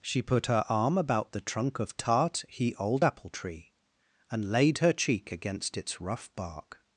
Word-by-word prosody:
She 130 - -1
put 125 0 +1
her 115 -4 +3
arm 110 - +2
about 125 - +1
the 105 - -6
trunk 135 +5 -3
of - - -4
tart 140 +6 +2
he 120 -1 -2
old 115 +7 +2
apple - - +2
tree 85 -2 -10 0.6
and 105 -3 -3
laid 140 +5 +5
her 170 +1 +6
cheek 110 - 0
against 95 +3 -5
its - - -5
rough - - -7
bark. - - -11
120 Hz, 180 wpm, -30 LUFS, 105-135 Hz, 0.6 s, her